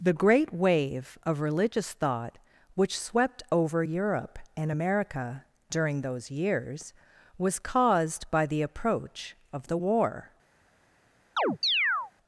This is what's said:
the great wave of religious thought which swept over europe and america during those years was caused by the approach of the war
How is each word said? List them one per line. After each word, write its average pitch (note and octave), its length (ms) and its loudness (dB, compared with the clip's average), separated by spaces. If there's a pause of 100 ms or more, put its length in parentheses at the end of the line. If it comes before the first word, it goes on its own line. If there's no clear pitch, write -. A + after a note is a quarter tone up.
the F3 100 4
great A3 380 4
wave D3+ 760 0
of D3+ 140 -2
religious F3 500 0
thought A#2+ 480 -4 (340)
which - 260 0
swept - 520 0
over E3 320 2
europe E3 580 -2 (160)
and D#3 160 -2
america D3+ 760 -2 (260)
during D3+ 320 0
those B2+ 280 -6
years C#3+ 640 -4 (460)
was F#3 200 0
caused G3 680 2
by D#3 160 2
the D3+ 160 -2
approach - 760 -4 (180)
of C#3 140 -10
the E3+ 80 0
war F3+ 580 0 (1900)